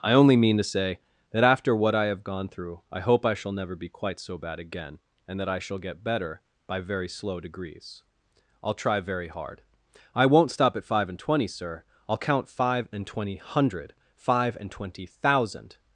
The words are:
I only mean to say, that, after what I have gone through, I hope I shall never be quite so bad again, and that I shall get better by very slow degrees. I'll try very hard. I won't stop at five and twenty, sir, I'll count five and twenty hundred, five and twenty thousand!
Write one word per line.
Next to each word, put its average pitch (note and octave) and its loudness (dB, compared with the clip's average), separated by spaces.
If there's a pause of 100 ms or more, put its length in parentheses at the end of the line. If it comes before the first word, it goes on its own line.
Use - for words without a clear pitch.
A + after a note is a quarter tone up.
I A2+ 4
only C#3 10
mean A2+ 6
to G#2 2
say, F#2+ -2 (320)
that, A2+ 2
after B2+ 4
what G#2+ 2
I G#2+ 2
have G2+ -4
gone F#2+ -6
through, F2 -12 (100)
I - -6
hope A#2+ 2
I A2 2
shall G2+ -8
never F#2 -6
be E2+ -12
quite F#2+ -8
so F2+ -12
bad D#2+ -10
again, E2 -12 (300)
and F#2+ -8
that F#2+ -4
I F#2 -4
shall - -8
get F#2 -12
better G2 -4 (260)
by F#2+ -6
very F#2 -6
slow F#2 -8
degrees. E2+ -14 (600)
I'll G#2+ -2
try G#2+ 0
very F2+ -6
hard. D#2+ -12 (520)
I B2+ 4
won't D3 6
stop - 2
at G#2 -6
five G#2 0
and F#2 -10
twenty, D3+ 0
sir, E2 -10 (260)
I'll A2+ 0
count C#3 -2
five B2 -2
and G2+ -8
twenty G2+ -6
hundred, G#2 -2 (220)
five B2 0
and G#2 -10
twenty F#2+ -10
thousand! A#2 0 (180)